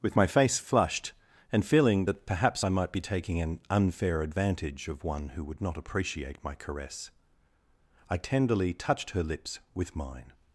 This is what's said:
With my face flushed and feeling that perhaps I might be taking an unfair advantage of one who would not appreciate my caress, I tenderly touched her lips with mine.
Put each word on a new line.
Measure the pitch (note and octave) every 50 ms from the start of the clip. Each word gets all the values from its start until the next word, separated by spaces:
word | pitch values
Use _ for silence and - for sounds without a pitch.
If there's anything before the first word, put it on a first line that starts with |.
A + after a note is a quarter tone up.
With | - G#2 -
my | A2 G2
face | F2+ - C#3+ C3+ B2 - -
flushed | - - - A#2 F#2 D#2+ - - - - - _ _ _ _ - _ _
and | - G#2+ G2+
feeling | - D3+ D#3 D3 A#2 G2+ F#2+ F#2+
that | F#2 G2 - _
perhaps | - G2 E2 C3 A#2+ - -
I | - F#2+
might | F#2+ F#2+ F2+ -
be | - G2
taking | - - G2+ F#2 - - F2 E2+
an | E2 D#2+ E2 - _ _
unfair | G2 G2+ G2 F#2 - - G#2 F#2 E2 D#2+
advantage | D#2 D#2 D#2 F#2+ G2 G2+ F#2 - F2 D2 C#2 C#2 - D#2+
of | D2+ D2 -
one | D#2+ D2+ D2 D2 C#2+
who | C#2 E2+ D2+
would | C#2+ D#2 -
not | G2 G2 E2+ -
appreciate | D2 - - G2 F#2 - - D#2+ C2+ C2+ D2 - -
my | D2+ C#2
caress, | - - - C#2+ C#2+ C#2 C#2 - - - - _ _ _ _ _ _ _ _ _ _ _ _ _ _ _ _ _ _ _ _
I | G2 E2+
tenderly | - - C3+ C3+ C3+ A#2 A#2 G2 F#2 F2+ F2
touched | - - - C#3+ - - -
her | - F#2 E2
lips | D#2 D#2 - _ - - - _ _ _
with | F#2 F2+ - -
mine. | D2+ D2 C2 B1+ B1+ A#1+ B1+ - _ _ _